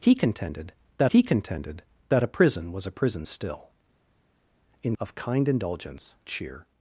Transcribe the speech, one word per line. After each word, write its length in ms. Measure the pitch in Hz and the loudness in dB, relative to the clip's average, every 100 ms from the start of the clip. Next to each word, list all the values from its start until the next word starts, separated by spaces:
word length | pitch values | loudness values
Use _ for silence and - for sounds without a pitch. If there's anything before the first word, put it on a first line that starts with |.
He 140 | - | 4
contended 580 | 254 127 - 87 78 82 _ _ - | 4 2 0 -6 -8 -12 _ _ 0
that 140 | 160 | 4
he 140 | 240 | 6
contended 600 | 247 117 - 80 73 82 _ _ _ | 4 0 0 -8 -8 -12 _ _ _
that 140 | 127 | 2
a 60 | 120 | 2
prison 440 | - 170 87 85 | 4 4 4 -6
was 140 | 92 95 | -8 -10
a 60 | |
prison 340 | - 131 82 | -2 -2 -2
still, 460 | 78 - 92 - - _ _ _ _ _ _ _ _ _ _ _ | -4 -4 -6 -10 -14 _ _ _ _ _ _ _ _ _ _ _
in 120 | 120 110 | -4 -4
of 160 | 107 - | -6 -8
kind 320 | - 131 139 | -2 0 2
indulgence 680 | 131 92 87 - 69 - _ | 0 -2 -6 -10 -14 -18 _
cheer. 420 | - - 69 65 - _ | -12 -10 -10 -14 -18 _